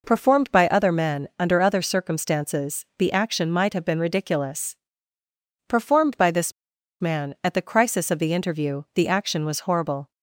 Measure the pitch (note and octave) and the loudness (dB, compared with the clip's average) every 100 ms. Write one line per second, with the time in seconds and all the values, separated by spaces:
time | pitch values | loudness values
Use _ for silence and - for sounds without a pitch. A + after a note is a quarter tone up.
0 | - A3+ - C#4 C4+ F#3+ F3 G3+ G3 E3 | -2 0 4 2 4 4 4 2 2 0
1 | D#3+ C#3+ C#3+ - F3 F3 F#3+ G3 - F#3+ | -2 -4 -8 -4 0 4 4 2 -2 -4
2 | - D#3+ - D3+ D3+ D3+ C#3+ - - - | -2 -6 -2 -2 -2 -4 -4 -8 -14 -2
3 | F#3 F#3+ A3 - E3 F3 G3+ F#3+ E3+ D#3+ | 0 0 -2 -2 -2 0 0 -2 -2 -2
4 | E3 F#3+ - D#3 C3+ D3 - - _ _ | 0 -2 -2 -4 -4 -8 -10 -12 _ _
5 | _ _ _ _ _ _ _ A#3 - D4 | _ _ _ _ _ _ _ -2 2 2
6 | D#4 - F3+ E3+ E3+ _ _ _ _ _ | 2 2 2 2 -4 _ _ _ _ _
7 | E3+ D#3 C#3+ - F3+ F#3 - A3 A#3 F#3+ | -2 -2 -6 -4 -2 -2 0 0 2 0
8 | - D#3 D#3+ F3 F#3 D3+ D3 C#3 - - | -2 -2 0 -2 -2 -2 -4 -4 -4 -2
9 | E3+ F#3+ - E3+ D3+ D3+ - F3 D#3 C#3 | 0 0 -2 -4 -2 -4 -2 -2 -2 -6
10 | C#3+ _ | -8 _